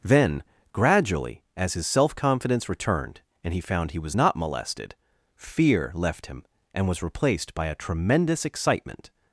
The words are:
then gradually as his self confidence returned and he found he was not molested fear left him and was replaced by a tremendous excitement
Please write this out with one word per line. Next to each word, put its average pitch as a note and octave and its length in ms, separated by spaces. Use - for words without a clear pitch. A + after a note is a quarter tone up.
then G2 400
gradually G2 680
as F2+ 180
his E2+ 140
self C#3+ 280
confidence B2 520
returned E2 540
and E2+ 100
he F2+ 80
found E2+ 300
he E2 80
was D#2 180
not C#3 220
molested C2 580
fear A#2+ 580
left E2+ 320
him C2 180
and F#2+ 140
was F2+ 140
replaced - 520
by D#2+ 120
a D#2 80
tremendous C3 680
excitement - 680